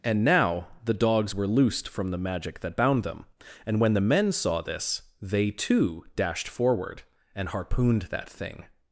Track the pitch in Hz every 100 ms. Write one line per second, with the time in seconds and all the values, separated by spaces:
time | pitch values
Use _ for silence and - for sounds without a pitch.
0 | 120 107 117 175 101 85 - - 113 104
1 | 113 113 104 101 98 117 127 - - -
2 | 95 90 90 90 85 - 87 82 127 135
3 | 85 - - _ - - - 107 113 104
4 | 101 160 208 - 90 82 82 82 - -
5 | - _ 98 101 104 - - 240 101 82
6 | - - 90 - - - 123 113 90 -
7 | _ _ _ 101 90 104 87 - 123 113
8 | 90 - - - 92 - - _ _